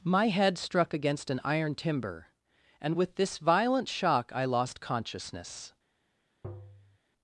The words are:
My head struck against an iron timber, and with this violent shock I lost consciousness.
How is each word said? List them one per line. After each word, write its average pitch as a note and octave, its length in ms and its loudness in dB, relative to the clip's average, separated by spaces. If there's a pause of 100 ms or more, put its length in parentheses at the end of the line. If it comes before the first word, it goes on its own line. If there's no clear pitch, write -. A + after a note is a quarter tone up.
My F#3+ 260 4
head F#3+ 280 4
struck - 380 0
against D3 340 -2
an C3 140 0
iron D#3 320 0
timber, A2 540 -4 (520)
and D3+ 140 0
with F3+ 220 0
this F#3+ 200 -2
violent G#3+ 500 4
shock D3+ 460 0
I B2+ 120 0
lost B2 360 0
consciousness. - 920 -8 (1500)